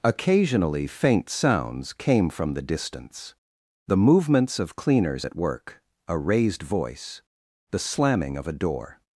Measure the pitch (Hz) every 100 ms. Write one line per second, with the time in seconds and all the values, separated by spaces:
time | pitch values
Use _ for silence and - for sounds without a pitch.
0 | 117 - - 196 180 120 82 73 71 -
1 | 143 110 - - 151 98 58 64 67 -
2 | - 120 85 - 78 71 67 80 - 64
3 | 64 - - _ _ _ _ _ - 98
4 | 110 180 156 135 127 - 87 - - 131
5 | 85 65 - - 85 60 - - _ _
6 | - 82 73 110 113 82 71 95 62 67
7 | - - _ _ _ _ _ 98 - -
8 | 143 117 69 69 76 73 90 67 - -
9 | _